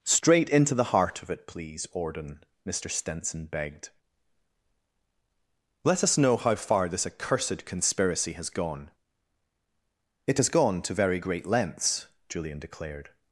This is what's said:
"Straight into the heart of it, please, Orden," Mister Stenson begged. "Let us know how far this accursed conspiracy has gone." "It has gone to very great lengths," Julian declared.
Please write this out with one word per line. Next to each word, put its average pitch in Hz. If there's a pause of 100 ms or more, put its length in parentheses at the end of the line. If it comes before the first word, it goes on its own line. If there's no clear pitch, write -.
"Straight -
into 143
the 120
heart 92
of -
it, -
please, 80
Orden," 78 (220)
Mister -
Stenson 82
begged. 76 (1900)
"Let 180
us -
know 131
how 110
far 95
this 90
accursed -
conspiracy 87
has 82
gone." 76 (1400)
"It 139
has 127
gone 107
to -
very 92
great 87
lengths," 101 (240)
Julian 78
declared. 73 (220)